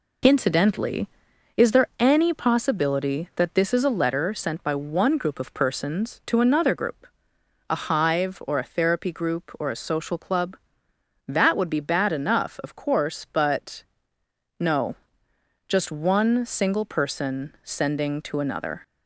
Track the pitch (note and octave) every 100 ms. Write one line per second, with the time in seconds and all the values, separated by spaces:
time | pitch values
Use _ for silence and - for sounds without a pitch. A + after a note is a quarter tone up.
0 | _ _ C4 C#4+ - D#3+ G#3 - A#2+ -
1 | G2 _ _ _ _ - A3+ B3+ B3+ -
2 | B3 D4+ E4+ D#4 B3 A#3 - G3 C#3+ C#3
3 | C#3 C#3 F3 - F3 - G3 B3 C4+ G#3
4 | C3 C3+ E3+ A3 F3 D#3+ D#3 C#3+ D3 D#3+
5 | A#3 D#4 D#3 - C3 - C3 - C#3+ E3
6 | A3+ - - A3+ A#3+ D4 D4+ F3+ G#2+ -
7 | - _ _ _ _ _ _ E3 - D#3
8 | D#3+ E3 F#3 F#3+ - C#3+ A#2+ - E3 E3+
9 | F#3 E3 E3+ E3 - - D3 A#2 - D#3+
10 | - E3+ - F3+ F3 - _ _ _ _
11 | _ _ - C#3 C4+ D4 F3 D3+ D3 E3+
12 | G3+ D#3 D3+ A3 - - - - - A#3
13 | D3+ - - D#3+ D3 C#3+ - - _ _
14 | _ _ _ _ _ _ E3+ D3 A#2 -
15 | _ _ _ _ _ _ _ F#3+ - D3+
16 | E3 G3 A3 A#3+ A#3+ - F#3+ G3+ G#3+ -
17 | C#3 - C#3 C3 C#3+ _ - - D3 D3
18 | D3 D3 - D3 C#3+ F2 E2 D#2 - _